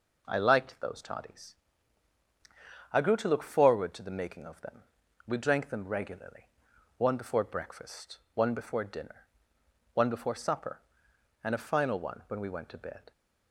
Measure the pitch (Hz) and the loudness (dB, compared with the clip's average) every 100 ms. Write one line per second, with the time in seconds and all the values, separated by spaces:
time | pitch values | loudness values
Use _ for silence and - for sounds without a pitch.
0 | _ _ - 98 107 135 - - - - | _ _ -4 0 6 4 4 -8 -8 -8
1 | - - - - - _ _ _ _ _ | -8 -10 -10 -18 -20 _ _ _ _ _
2 | _ _ _ _ - - - - - 131 | _ _ _ _ -20 -20 -20 -20 0 2
3 | 165 220 185 147 - - 139 110 90 - | 4 2 4 0 2 8 8 8 0 -4
4 | 95 95 87 - - - - - _ _ | -8 -6 -6 -8 -14 -12 -14 -14 _ _
5 | _ _ - 120 143 143 139 113 95 101 | _ _ -4 -2 2 2 0 -6 -2 -4
6 | 95 90 - - _ _ _ _ _ _ | -4 -10 -14 -20 _ _ _ _ _ _
7 | 127 127 120 120 101 92 78 - - - | 2 2 2 2 2 -4 -6 -14 -16 -16
8 | - - _ - 117 117 - 120 104 - | -16 -20 _ 2 2 2 -2 -4 -2 -8
9 | - - _ _ _ _ _ _ _ - | -10 -16 _ _ _ _ _ _ _ 2
10 | 120 117 123 117 - 151 - - _ _ | 2 2 -4 -4 -2 -2 -4 -10 _ _
11 | _ _ _ _ 113 113 - 151 139 98 | _ _ _ _ -4 -4 0 2 2 0
12 | 78 - - 104 101 90 78 - - - | -4 -8 -8 -6 -4 -6 -10 -12 -12 -12
13 | - _ _ _ _ | -18 _ _ _ _